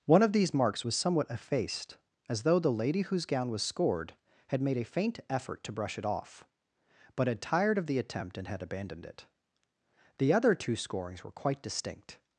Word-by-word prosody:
One 160 Hz, +5 st, +9 dB
of 225 Hz, -2 st, +6 dB
these 190 Hz, -7 st, +4 dB
marks 125 Hz, -6 st, +2 dB
was 115 Hz, -2 st, 0 dB
somewhat 170 Hz, -7 st, +2 dB
effaced, 120 Hz, -2 st, -3 dB, 0.3 s
as 115 Hz, -3 st, -3 dB
though 175 Hz, +3 st, +6 dB
the 155 Hz, -5 st, +3 dB
lady 135 Hz, -, +1 dB
whose 185 Hz, -3 st, -1 dB
gown 125 Hz, -3 st, -1 dB
was 110 Hz, -2 st, -3 dB
scored -, -, 0 dB, 0.3 s
had 135 Hz, -1 st, -1 dB
made 135 Hz, -2 st, +1 dB
a 120 Hz, -, -1 dB
faint 195 Hz, -, -2 dB
effort 130 Hz, -1 st, -4 dB
to 115 Hz, -, -7 dB
brush 105 Hz, 0 st, -5 dB
it 110 Hz, -, -6 dB
off, 105 Hz, -, -5 dB, 0.7 s
but 130 Hz, -1 st, +2 dB
had 115 Hz, -4 st, -1 dB
tired 200 Hz, +6 st, +3 dB
of 185 Hz, -, 0 dB
the 140 Hz, -3 st, 0 dB
attempt 95 Hz, -6 st, -5 dB
and 95 Hz, -1 st, -8 dB
had 95 Hz, -1 st, -7 dB
abandoned 90 Hz, -2 st, -8 dB
it. -, -, -16 dB, 0.9 s
The 135 Hz, +3 st, +5 dB
other 225 Hz, +4 st, +6 dB
two 120 Hz, -8 st, -2 dB
scorings 90 Hz, -3 st, -6 dB
were -, -, -13 dB
quite 140 Hz, -1 st, -2 dB
distinct. -, -, -6 dB
130 Hz, 200 wpm, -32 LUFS, 110-165 Hz, 0.9 s, One